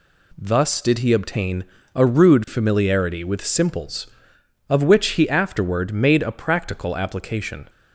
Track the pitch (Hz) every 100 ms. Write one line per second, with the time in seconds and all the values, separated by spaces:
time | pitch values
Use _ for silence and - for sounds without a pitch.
0 | _ _ _ - 98 117 151 - 120 120
1 | 123 113 95 110 92 92 - _ _ -
2 | 127 131 180 135 107 - 107 104 101 95
3 | 90 85 87 98 - - 170 87 76 -
4 | - - _ _ _ _ _ 143 143 214
5 | - - 156 147 196 - 90 87 95 104
6 | 135 156 - - - 170 - - 90 87
7 | 95 95 - 110 - 73 - _ _